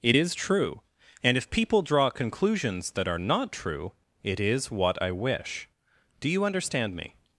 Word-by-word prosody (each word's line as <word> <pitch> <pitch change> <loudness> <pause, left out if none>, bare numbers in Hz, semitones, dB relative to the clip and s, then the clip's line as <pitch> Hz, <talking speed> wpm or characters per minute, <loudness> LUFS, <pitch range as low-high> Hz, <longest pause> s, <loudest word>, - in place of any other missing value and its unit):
It 120 +2 +7
is 170 +5 +4
true, 195 0 0 0.4
and 125 0 +6
if 130 - -1
people 225 -2 +3
draw 145 -4 +4
conclusions 125 - -1
that 95 -1 -2
are 85 -1 -1
not - - 0
true, - - -6 0.3
it 100 0 -2
is 115 +6 +1
what 95 -3 +1
I 90 0 0
wish. 90 - -3 0.5
Do 140 - -1
you 195 +4 +2
understand 145 - -1
me?" 80 - -10
125 Hz, 170 wpm, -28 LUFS, -, 0.5 s, It